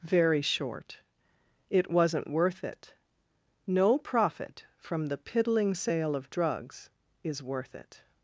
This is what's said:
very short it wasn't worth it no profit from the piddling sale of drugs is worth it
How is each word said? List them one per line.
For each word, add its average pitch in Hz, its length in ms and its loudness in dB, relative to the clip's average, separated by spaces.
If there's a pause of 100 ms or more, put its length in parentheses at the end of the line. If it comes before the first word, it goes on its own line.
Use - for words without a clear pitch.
very 165 400 4
short - 580 -6 (680)
it 185 200 2
wasn't 170 400 2
worth 170 340 0
it - 300 -10 (720)
no 190 300 4
profit - 680 -2 (120)
from 160 300 -4
the 143 100 -4
piddling 226 560 0
sale 160 440 -2
of 131 140 -6
drugs 139 600 -4 (340)
is 147 200 -6
worth 127 320 -6
it - 260 -18 (220)